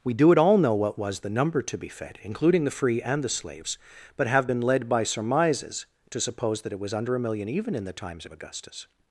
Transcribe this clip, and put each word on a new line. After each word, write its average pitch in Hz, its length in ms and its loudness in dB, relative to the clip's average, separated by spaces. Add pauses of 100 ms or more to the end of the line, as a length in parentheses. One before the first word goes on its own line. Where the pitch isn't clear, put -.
"We 123 100 0
do 143 180 8
at 170 60 8
all 185 200 8
know 139 160 4
what 104 240 0
was 101 220 -6
the 104 100 -8
number 139 320 0
to - 160 -8
be 90 120 -10
fed, - 340 -16
including 160 400 2
the 135 80 0
free 117 300 0
and 139 220 -2
the 117 60 -4
slaves, - 480 -8 (400)
but 131 100 0
have 131 220 2
been 123 140 0
led 123 280 2
by 117 140 2
surmises 131 840 -2 (240)
to 117 100 -6
suppose 110 420 -4
that 101 100 -8
it 98 60 -10
was 101 160 -6
under 120 200 -2
a 127 40 -2
million 110 300 -4
even 196 260 -4
in 107 100 -4
the 95 80 -8
times 85 320 -10
of 87 80 -16
Augustus. - 560 -16 (240)